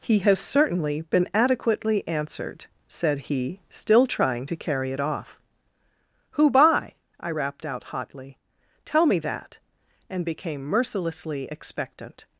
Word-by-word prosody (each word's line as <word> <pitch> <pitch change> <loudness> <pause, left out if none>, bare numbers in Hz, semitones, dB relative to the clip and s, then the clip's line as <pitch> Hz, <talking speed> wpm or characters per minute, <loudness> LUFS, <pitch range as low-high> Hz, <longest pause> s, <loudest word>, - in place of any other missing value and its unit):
"He 220 -3 +3
has 195 0 +5
certainly 175 - +2
been 175 +3 +1
adequately 220 -2 +2
answered," 155 -2 -4 0.2
said 150 -4 0
he, 140 +5 -4
still 235 +4 +5
trying 130 - 0
to 170 - -4
carry 135 -5 -2
it 135 - -4
off. 150 +1 -4 0.9
"Who 300 0 +5
by?" 295 +4 +5 0.2
I 170 - -5
rapped 150 -1 -4
out 135 -5 -6
hotly. 135 -1 -9 0.5
"Tell 315 +2 +4
me - - +4
that!" - - -6 0.5
and 185 -2 -4
became 160 -3 -5
mercilessly 165 - -2
expectant. 150 - -8
165 Hz, 130 wpm, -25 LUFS, 145-220 Hz, 0.9 s, has